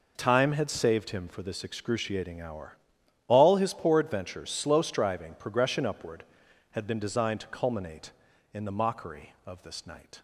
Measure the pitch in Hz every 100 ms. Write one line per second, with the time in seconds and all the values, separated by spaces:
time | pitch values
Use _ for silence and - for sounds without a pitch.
0 | _ - 127 123 139 147 147 - 120 113
1 | - 101 87 - 95 90 - - - 113
2 | - 98 87 85 82 78 69 - _ _
3 | _ _ - 123 160 196 190 - 170 156
4 | 151 101 90 - 73 - 143 151 156 -
5 | 104 90 80 78 113 113 127 - 123 90
6 | 85 82 - _ _ _ _ 117 104 113
7 | 101 120 113 107 - - 127 113 90 78
8 | - _ _ _ _ 104 104 101 113 117
9 | 85 73 76 _ - 90 82 - 92 80
10 | - -